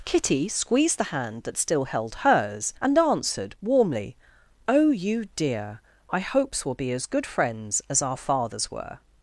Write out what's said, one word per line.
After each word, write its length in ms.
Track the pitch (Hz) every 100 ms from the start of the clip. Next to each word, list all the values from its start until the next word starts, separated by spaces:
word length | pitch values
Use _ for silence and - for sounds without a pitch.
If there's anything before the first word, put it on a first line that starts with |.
Kitty 460 | - 349 - 139 185
squeezed 480 | - - 247 320 -
the 80 |
hand 380 | 208 147 117 113
that 140 | 120 -
still 280 | - 156
held 300 | 131 123 113
hers 580 | - 277 196 104 104 - -
and 160 | 277 285
answered, 580 | 320 196 - - 98 -
warmly: 540 | 202 269 208 117 101 - _ _ _ _ -
"Oh, 240 | 277 311
you 360 | 226 190 226 208
dear, 460 | - 151 113 104 107 _ _ _
I 100 | 180
hopes 440 | 190 269 269 -
we'll 100 | 143
be 180 | 123 127
as 140 | 127 -
good 200 | 277 -
friends 560 | - 131 110 107 - -
as 120 | 151
our 160 | 135 127
fathers 540 | - 135 117 107 -
were!" 280 | - - - _ _